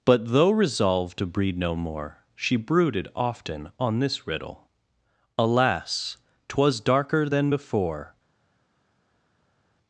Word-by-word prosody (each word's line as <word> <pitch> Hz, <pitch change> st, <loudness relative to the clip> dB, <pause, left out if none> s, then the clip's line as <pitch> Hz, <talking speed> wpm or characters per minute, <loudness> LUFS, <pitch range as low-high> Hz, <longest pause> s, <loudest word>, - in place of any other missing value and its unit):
But 120 Hz, -3 st, +4 dB
though 150 Hz, +8 st, +6 dB
resolved 100 Hz, -, +2 dB
to 100 Hz, -, -2 dB
breed 95 Hz, +1 st, -2 dB
no 85 Hz, -2 st, -1 dB
more, 80 Hz, -3 st, -8 dB
She 125 Hz, -, 0 dB
brooded 155 Hz, +6 st, +1 dB
often 85 Hz, -11 st, -5 dB
on 120 Hz, -3 st, 0 dB
this 140 Hz, +1 st, -1 dB
riddle 80 Hz, -1 st, -8 dB, 0.7 s
Alas! 120 Hz, +3 st, +1 dB, 0.3 s
'twas 140 Hz, -2 st, +2 dB
darker 140 Hz, +6 st, +2 dB
than 145 Hz, 0 st, +1 dB
before! 100 Hz, -, -3 dB
115 Hz, 110 wpm, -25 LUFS, 90-140 Hz, 0.7 s, though